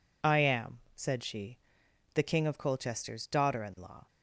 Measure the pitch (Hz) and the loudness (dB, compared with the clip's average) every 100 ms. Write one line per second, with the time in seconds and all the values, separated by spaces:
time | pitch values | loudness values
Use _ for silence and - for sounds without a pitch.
0 | _ _ 156 151 143 123 113 120 - - | _ _ 4 6 6 2 -2 -14 -20 -6
1 | - 127 - 110 101 120 _ _ _ _ | -2 -2 -4 -8 -10 -12 _ _ _ _
2 | _ - 147 165 156 143 147 131 123 113 | _ -2 2 2 2 0 -2 -2 -2 -6
3 | - 113 - 147 143 123 104 92 90 - | -8 -10 -2 2 2 0 -8 -12 -16 -18
4 | - _ | -20 _